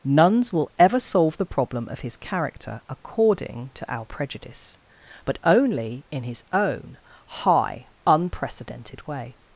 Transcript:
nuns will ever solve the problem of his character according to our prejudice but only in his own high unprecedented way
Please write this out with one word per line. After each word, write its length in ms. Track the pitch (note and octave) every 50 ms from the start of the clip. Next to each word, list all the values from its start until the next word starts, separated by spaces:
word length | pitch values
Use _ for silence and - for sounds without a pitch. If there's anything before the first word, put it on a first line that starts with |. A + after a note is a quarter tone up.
| -
nuns 480 | C#3 C#3 D3+ E3 F#3 G#3+ A#3+ A#3+ -
will 200 | - E3 C#3+ - _ -
ever 200 | F3 F#3+ A3 -
solve 380 | - - - F#3+ E3 D#3 -
the 80 | - F#3
problem 420 | - - - B2+ - - A#2+ A#2 -
of 100 | - -
his 180 | - B2 -
character 640 | - - - G3+ F3+ D#3 B2 - - - - G#2+ A2+ _ -
according 800 | C3+ - - - - - A3 A3 G3 - - - A#2+ A#2+ B2 C3 _
to 100 | - - -
our 140 | B2 A#2 A2+
prejudice 760 | _ - - C#3+ C#3 - - - C3+ - - - - - _ _ _ _ _ - - - - -
but 140 | - - - -
only 640 | E3+ F3 A#3+ C#4 B3+ G3+ B2 A2+ A2 A#2+ C3+ - _
in 120 | D3+ C3+ A#2
his 200 | B2 A#2+ - - _ -
own 440 | G3 G#3 E3+ A#2+ - - - B2+ - _ - - - _
high 640 | - - - - G3 E3+ C#3+ G#2+ G2+ G2 - - - _ _ _
unprecedented 1000 | F3+ D#3 D#3+ F3 F3+ - - - - - - A#2+ - A#2+ A#2 A#2 - - - -
way 300 | - D3 C3+ A#2 B2 - _ _ _ _